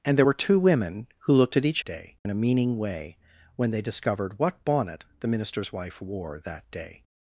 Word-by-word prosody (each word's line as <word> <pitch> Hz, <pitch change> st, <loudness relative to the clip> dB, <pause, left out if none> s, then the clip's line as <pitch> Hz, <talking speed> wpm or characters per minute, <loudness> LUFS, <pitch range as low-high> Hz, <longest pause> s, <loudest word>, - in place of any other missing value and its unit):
And 140 Hz, -1 st, +2 dB
there 140 Hz, -, +8 dB
were 140 Hz, +1 st, +5 dB
two 195 Hz, +7 st, +4 dB
women 115 Hz, -, +2 dB
who 145 Hz, -, +3 dB
looked 130 Hz, 0 st, +5 dB
at 140 Hz, -, +3 dB
each 155 Hz, +2 st, +1 dB
day -, -, -13 dB
in 100 Hz, -, -6 dB
a 100 Hz, -, -4 dB
meaning 125 Hz, +1 st, +2 dB
way 85 Hz, -7 st, -6 dB, 0.4 s
when 120 Hz, -2 st, 0 dB
they 110 Hz, -1 st, -2 dB
discovered 100 Hz, -2 st, -1 dB
what 170 Hz, +4 st, -1 dB
bonnet 130 Hz, -, -1 dB, 0.2 s
the 120 Hz, -, -4 dB
minister's 110 Hz, -3 st, -2 dB
wife 90 Hz, 0 st, -10 dB
wore 90 Hz, -6 st, -9 dB
that -, -, -12 dB
day. -, -, -13 dB
115 Hz, 205 wpm, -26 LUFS, 100-140 Hz, 0.4 s, there